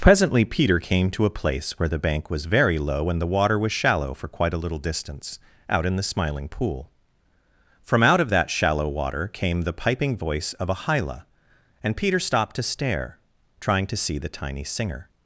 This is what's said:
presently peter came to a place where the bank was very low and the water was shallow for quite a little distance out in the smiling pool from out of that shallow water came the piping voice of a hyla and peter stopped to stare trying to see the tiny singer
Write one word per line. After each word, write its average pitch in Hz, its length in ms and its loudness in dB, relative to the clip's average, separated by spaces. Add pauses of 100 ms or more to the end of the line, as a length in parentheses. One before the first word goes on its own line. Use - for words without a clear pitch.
presently 180 440 6
peter 101 340 4
came 92 320 2
to 107 140 2
a 104 120 0
place 69 400 -2
where 85 120 0
the 80 100 -2
bank 78 320 -2
was 76 140 -4
very 95 340 2
low 73 320 -2
and 85 100 0
the 85 120 -2
water 104 260 2
was 110 120 4
shallow 76 440 0
for - 120 -12
quite 85 260 0
a 87 40 -2
little 82 220 -4
distance 78 580 -6 (320)
out 85 160 0
in 92 100 0
the 95 60 -2
smiling 73 480 -4
pool 73 400 -6 (960)
from 117 180 4
out 151 180 6
of 139 120 0
that 90 180 4
shallow 76 380 2
water 73 400 -4
came 87 340 -2
the 85 120 -2
piping 131 440 -2
voice 80 360 -4
of 92 180 -4
a - 180 -4
hyla 80 380 -4 (560)
and 110 120 -2
peter 185 240 0
stopped 113 360 -2
to 127 80 -4
stare 82 560 -4 (400)
trying 95 260 0
to 104 120 -6
see 78 200 -2
the 69 100 -6
tiny 69 360 -8
singer 80 480 -6 (140)